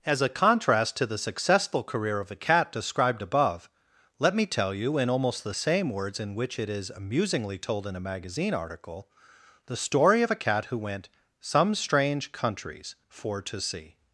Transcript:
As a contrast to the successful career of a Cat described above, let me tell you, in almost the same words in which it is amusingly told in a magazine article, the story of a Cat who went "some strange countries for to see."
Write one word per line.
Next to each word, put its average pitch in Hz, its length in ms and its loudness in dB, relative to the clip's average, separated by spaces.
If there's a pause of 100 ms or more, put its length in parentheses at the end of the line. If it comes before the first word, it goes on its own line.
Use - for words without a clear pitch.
As 143 180 2
a 131 80 2
contrast 185 680 4
to 135 80 2
the 107 140 -6
successful 160 640 2
career 107 360 -2
of 98 120 -6
a 101 40 -8
Cat 160 360 2
described 123 500 0
above, 101 480 0 (480)
let 165 160 4
me 220 120 2
tell 98 280 0
you, 120 240 -2
in 123 120 2
almost 127 340 0
the 101 100 -6
same 165 380 0
words 98 300 -4
in 101 140 -6
which 123 240 -4
it 107 120 -4
is 101 200 -6
amusingly 110 680 -2
told 104 280 -4
in 95 100 -6
a 90 40 -6
magazine 95 540 -4
article, 82 560 -8 (560)
the 123 100 -6
story 180 460 4
of 233 80 0
a 220 60 0
Cat 107 300 0
who 123 120 -6
went 101 320 -6 (300)
"some 180 340 2
strange 143 580 0
countries - 640 -6 (120)
for 101 340 -6
to 98 180 -10
see." 78 360 -8 (180)